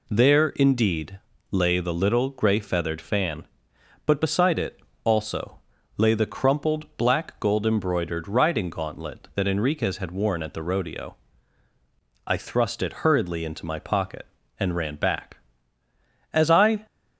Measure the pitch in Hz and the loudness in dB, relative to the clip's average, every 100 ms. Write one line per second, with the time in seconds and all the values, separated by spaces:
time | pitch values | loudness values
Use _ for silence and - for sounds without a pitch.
0 | _ 104 131 147 156 - 139 123 104 80 | _ 4 6 6 2 4 2 4 2 0
1 | 78 98 _ _ _ 95 87 90 87 85 | -6 -12 _ _ _ 2 2 2 0 0
2 | 98 120 131 139 104 104 - 87 80 80 | 2 2 -2 0 2 2 0 -2 -2 -6
3 | - 104 90 78 - _ _ _ _ _ | -4 -2 -2 -6 -12 _ _ _ _ _
4 | - 147 156 - 180 123 78 - _ _ | -2 0 0 2 2 0 -4 -8 _ _
5 | - 110 104 78 - - _ _ _ - | 2 2 0 -8 -8 -14 _ _ _ 2
6 | 110 110 107 - 135 143 156 156 156 - | 2 4 -2 0 0 2 -2 -4 -8 -2
7 | 120 139 160 - 101 107 110 110 92 90 | 0 0 -4 -4 0 2 2 0 0 -2
8 | 82 85 85 110 160 139 90 - 78 76 | -2 -6 -2 0 2 0 -4 -4 -6 -6
9 | 80 67 - - 98 98 120 156 104 90 | -10 -10 -8 -2 0 0 0 0 -4 -4
10 | 90 92 104 85 80 82 80 95 82 - | -6 -2 -2 -2 -4 -6 -2 -2 -4 -8
11 | 73 - _ _ _ _ _ _ _ _ | -10 -14 _ _ _ _ _ _ _ _
12 | _ _ - 92 - 120 117 - 87 - | _ _ -6 -6 -2 -2 -2 -2 -6 -2
13 | 156 143 87 85 80 80 82 78 - 101 | 2 2 0 -4 -4 -6 -6 -8 -2 -2
14 | 95 - - _ _ _ 98 87 78 76 | -2 -10 -16 _ _ _ -2 0 -4 -2
15 | 95 82 - - _ _ _ _ _ _ | -2 -2 -8 -20 _ _ _ _ _ _
16 | _ _ _ 160 156 165 214 214 - _ | _ _ _ 0 4 6 4 2 -6 _
17 | _ | _